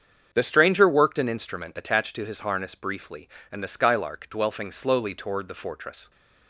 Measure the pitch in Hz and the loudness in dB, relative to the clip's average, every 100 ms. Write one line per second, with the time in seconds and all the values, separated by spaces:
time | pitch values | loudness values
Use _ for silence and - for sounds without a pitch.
0 | _ _ _ - - 151 170 190 196 143 | _ _ _ 0 2 4 4 6 6 6
1 | 151 - 123 117 - 87 85 - - 110 | 4 2 -2 -4 -6 -10 -8 -10 2 2
2 | - - 107 101 107 95 95 - 95 98 | 2 -8 -8 -6 -4 -4 -4 -8 -8 -8
3 | - 78 - - - 101 95 - 120 117 | -10 -14 -14 -20 -14 -8 -8 2 4 4
4 | 80 78 - 107 107 110 98 - 131 127 | -2 -10 -8 0 0 0 -10 -6 0 2
5 | 107 90 104 98 92 92 90 78 - - | 0 -6 -6 -6 -6 -8 -8 -8 -12 -14
6 | - _ _ _ | -18 _ _ _